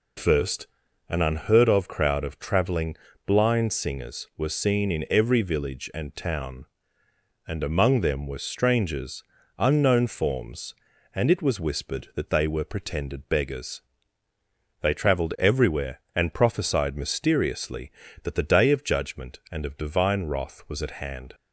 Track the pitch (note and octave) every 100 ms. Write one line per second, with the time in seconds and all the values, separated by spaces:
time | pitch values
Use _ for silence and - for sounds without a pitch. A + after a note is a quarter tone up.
0 | _ - F2 D2+ D2 - - _ _ _
1 | _ F2 D#2+ D#2 - A2 A#2+ G2+ F2+ -
2 | D2+ C#2+ C#2+ - - F#2+ F#2 E2+ D#2+ D#2+
3 | - _ - G2+ A2 A#2 A2+ - - C2+
4 | A#1 - - - D#2 - G3+ G#2 G2+ D#2
5 | D2+ G2+ A#2 B2 F#2 D#2 C#2 C2+ - D#2+
6 | D2 - F2 D#2 C2 B1+ - _ _ _
7 | _ _ _ _ - E2 D2 E2+ A2+ C3
8 | E2 C#2 C#2+ C#2 - - B2 B2 F2+ D2
9 | B1 - _ _ _ - A#2 D3 C#3 B2
10 | A#2+ - D2+ C2 A1+ A#1 - _ _ _
11 | _ F#2+ A#2+ F3 D3 G#2 D#2+ C2+ - C2+
12 | - - - D#2+ D#2 D#2 D2+ - - D#2
13 | C#2 C2+ - D2+ C#2 C2 - - _ _
14 | _ _ _ _ _ _ _ _ D#2 D2
15 | G#2 F2+ E2 - G2 C3 A2 D2+ C2+ B1
16 | _ - F2 - A#2 - - D#2 C#2+ C#2
17 | C#2 - D#3 D#3 D2+ - - B1 B1+ _
18 | - - - - D#2 F2+ B2+ C#3 - C#2+
19 | C#2+ - B1+ - - D#2+ D2 C2+ D#2 F2+
20 | F#2+ G2+ D#2+ C#2 C2 - - C#2+ C#2+ -
21 | C#2+ C2 B1+ - _